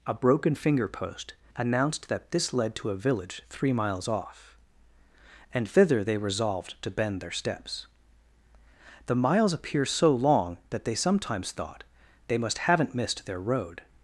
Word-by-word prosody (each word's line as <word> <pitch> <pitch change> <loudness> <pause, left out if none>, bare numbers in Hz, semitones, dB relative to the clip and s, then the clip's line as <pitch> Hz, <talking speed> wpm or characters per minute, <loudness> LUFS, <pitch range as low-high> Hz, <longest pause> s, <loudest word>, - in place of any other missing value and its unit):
A - - 0
broken 135 +7 +4
finger 140 -7 +2
post - - -9 0.2
announced 125 +5 0
that - - -5
this 170 -3 +1
led 115 -3 0
to 110 - -4
a 100 - -3
village 100 -3 -2
three 140 -2 0
miles 105 -6 -1
off; - - -6 1.0
and 120 -5 -1
thither 150 - +6
they 110 0 0
resolved 100 -2 -3
to - - -5
bend 100 -2 -2
their 85 -1 -10
steps. - - -5 1.2
The 125 - +1
miles 180 - +4
appear 145 -2 -1
so 160 +2 +5
long 120 -10 +3
that - - -6
they 115 -2 -2
sometimes 115 - 0
thought - - -10 0.4
they 115 - +1
must 110 -2 -1
haven't 175 -7 +3
missed 120 -4 -3
their 95 -3 -7
road. 110 -5 -3
120 Hz, 160 wpm, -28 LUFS, 105-145 Hz, 1.2 s, thither